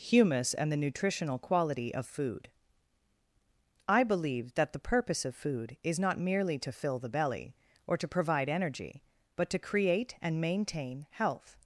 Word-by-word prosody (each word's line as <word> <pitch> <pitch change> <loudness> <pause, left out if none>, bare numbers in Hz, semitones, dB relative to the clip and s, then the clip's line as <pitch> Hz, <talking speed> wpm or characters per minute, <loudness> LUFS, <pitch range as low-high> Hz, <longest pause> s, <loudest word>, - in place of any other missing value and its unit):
Humus 185 - +6
and 150 0 0
the 150 - +1
Nutritional 145 0 0
Quality 145 -7 0
of 130 -3 -4
Food 130 -7 -5 1.4
I 250 - +7
believe 145 - -1
that 155 -2 +2
the 145 - -6
purpose 180 - +1
of 130 -2 -5
food 130 -2 -5
is 165 +2 0
not 185 -2 +2
merely 185 -3 +1
to 135 +1 -5
fill 135 0 -3
the 125 0 -7
belly 140 -1 -2 0.3
or 175 - +1
to 175 - -4
provide 160 -7 +1
energy, 150 -4 -3 0.3
but 175 -1 -1
to 185 - +1
create 205 +6 +1
and 165 -1 -1
maintain 165 -7 -2
health. - - -2
155 Hz, 160 wpm, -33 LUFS, 135-180 Hz, 1.4 s, I